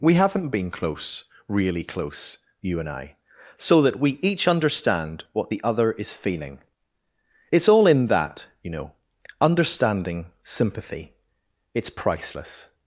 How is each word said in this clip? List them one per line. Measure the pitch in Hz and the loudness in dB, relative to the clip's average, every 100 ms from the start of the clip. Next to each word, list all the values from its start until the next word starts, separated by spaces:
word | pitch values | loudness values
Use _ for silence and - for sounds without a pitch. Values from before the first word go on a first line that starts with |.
We | 160 | 4
haven't | 175 196 196 160 | 4 2 0 -4
been | 107 90 | -4 -4
close | - 85 73 - - - _ - | -4 -4 -4 -6 -6 -10 _ -4
really | 101 92 85 | -2 0 -2
close, | 80 92 73 - - - _ _ | -6 -8 -8 -8 -10 -10 _ _
you | 95 85 | -6 -4
and | 78 | -6
I, | 67 71 _ _ - - - | -10 -12 _ _ -20 -20 -6
so | - 165 | 4 4
that | 139 123 | 4 2
we | 143 131 | -2 0
each | 190 196 180 | -2 0 0
understand | 170 151 - - 87 78 80 - | 2 2 2 2 0 -4 -10 -8
what | 110 98 | -6 -4
the | 107 | -4
other | 113 113 113 | -2 0 0
is | 107 104 | -2 -8
feeling. | - 104 85 69 69 _ _ _ _ _ _ _ _ _ | -4 -4 -4 -8 -16 _ _ _ _ _ _ _ _ _
It's | 165 190 | 2 6
all | 220 196 | 6 8
in | 139 120 | 4 4
that, | 95 73 - - _ | 2 0 -8 -18 _
you | 87 | -8
know; | 80 71 _ _ _ - _ | -8 -10 _ _ _ -20 _
understanding | 156 170 160 - 117 101 90 85 85 _ | 2 4 2 2 2 0 -4 -8 -10 _
sympathy | - - 113 107 - 78 78 _ _ _ _ _ _ | -2 0 0 -2 -12 -14 -14 _ _ _ _ _ _
it's | - - | -6 -6
priceless. | - 104 80 - 76 - - - _ | -4 -4 -2 -6 -8 -10 -12 -14 _